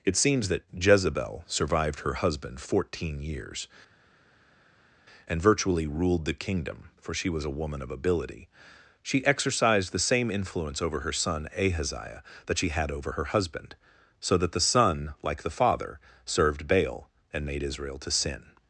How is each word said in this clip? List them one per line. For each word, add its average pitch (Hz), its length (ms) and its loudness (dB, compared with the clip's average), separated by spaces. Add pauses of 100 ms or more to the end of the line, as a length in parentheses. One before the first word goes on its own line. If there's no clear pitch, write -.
It 95 140 2
seems 131 300 2
that 87 160 -2 (100)
Jezebel 85 720 4
survived 78 540 0
her 69 160 -4
husband 69 440 -2
fourteen 82 640 -2
years, 67 460 -8 (1600)
and 85 160 -2
virtually 90 460 4
ruled 82 380 2
the 78 80 0
kingdom, - 560 -4 (100)
for - 140 -10
she 90 160 -4
was 78 160 -2
a 71 140 -4
woman 73 220 -6
of 64 100 -10
ability. 69 580 -2 (520)
She - 240 -2
exercised 117 680 2
the 92 60 -2
same 123 300 2
influence 90 520 -4
over 78 200 -2
her 73 120 -4
son 78 340 -2 (100)
Ahaziah 69 680 -2 (240)
that 85 100 0
she 90 120 -2
had 76 220 -2
over 71 220 -6
her 76 140 -4
husband, - 500 -2 (440)
so 92 200 2
that 87 140 0
the 90 80 -2
son 76 600 2
like 76 220 -4
the 80 80 -4
father 76 480 0 (260)
served 76 420 2
Baal 71 420 2 (220)
and 76 140 -6
made 71 180 -4
Israel 69 360 -6
to 73 120 -8
sin. - 400 -4 (180)